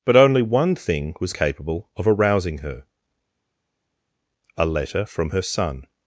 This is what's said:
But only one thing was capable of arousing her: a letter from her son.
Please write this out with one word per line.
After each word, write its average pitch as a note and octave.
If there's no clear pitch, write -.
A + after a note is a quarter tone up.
But B2
only C3+
one C3
thing D2+
was F#2
capable D#2+
of F#2
arousing G2+
her: C#2
a E2
letter D#2+
from D#2+
her F#2
son. C#2+